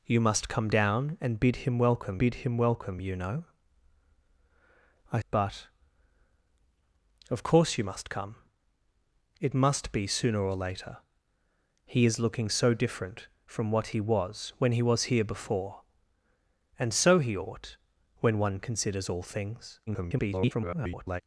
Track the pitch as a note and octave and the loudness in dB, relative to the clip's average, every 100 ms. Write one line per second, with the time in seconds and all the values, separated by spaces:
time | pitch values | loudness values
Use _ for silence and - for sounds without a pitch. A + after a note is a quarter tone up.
0 | - A#2 A2+ G#2 - - A2 A2 G#2 A2 | 2 4 4 2 -2 -2 2 4 4 2
1 | C#3+ E3 C3 A2 B2+ A#2+ - A#2+ A#2+ A#2+ | -2 -4 -4 2 2 2 -2 2 4 2
2 | - F#2 A#2+ - B2+ A#2+ A#2+ A#2 - F#2 | -2 0 0 0 -2 2 2 2 -4 -6
3 | F#2+ F#2 F2+ C3+ E3+ _ _ _ _ _ | -6 -4 -4 -4 -8 _ _ _ _ _
4 | _ _ _ _ _ _ _ _ _ _ | _ _ _ _ _ _ _ _ _ _
5 | _ A#2 - A2 G2+ - - _ _ _ | _ -4 0 0 0 -4 -20 _ _ _
6 | _ _ _ _ _ _ _ _ _ _ | _ _ _ _ _ _ _ _ _ _
7 | _ _ - B2+ - E3 E3 - G2 - | _ _ -6 -6 4 4 4 0 -4 -6
8 | - - G2 A2+ _ _ _ _ _ _ | -8 -8 -8 -12 _ _ _ _ _ _
9 | _ _ _ _ D3 C3+ C3+ C#3 - A2+ | _ _ _ _ -2 4 2 2 -4 -4
10 | G2 - B2 G#2+ F#2+ F#2+ F#2 F#2+ - B2+ | -2 0 0 2 0 -2 -4 -6 -12 -16
11 | _ _ _ _ _ _ _ _ _ B2+ | _ _ _ _ _ _ _ _ _ 4
12 | A#2 A2+ A2+ - G#2+ - B2 A#2 A#2+ - | 4 4 0 0 -2 2 2 2 -2 -2
13 | F#2 G2+ - _ _ - A2 A2 - A2+ | -10 -10 -20 _ _ -4 0 0 0 -4
14 | G#2 A2 F#2 G#2+ - - B2+ A#2+ A#2+ A#2 | 0 0 0 -8 -14 0 0 2 2 2
15 | - A#2+ G#2+ G2 - G2+ G2 - _ _ | 2 0 0 -4 -4 -4 -4 -14 _ _
16 | _ _ _ _ _ _ _ - A#2+ - | _ _ _ _ _ _ _ -4 -2 2
17 | F3 F3+ B2 F#2+ F#2+ - - - _ _ | 6 6 4 -4 -6 -12 -18 -20 _ _
18 | _ _ A#2+ G#2+ G2+ F#2+ - A2 A2 F#2+ | _ _ 2 4 0 0 -4 -4 -2 -4
19 | F#2 F2+ F2 A2 G2+ A#2 - - - G2 | -4 -6 -6 -8 -8 -10 -16 -14 -6 -6
20 | F2 - G#2+ F#2+ A2 A#2+ A2 D#3 G2+ E2+ | -2 -2 -2 2 0 0 -4 -4 -6 -6
21 | - F2+ | -6 -6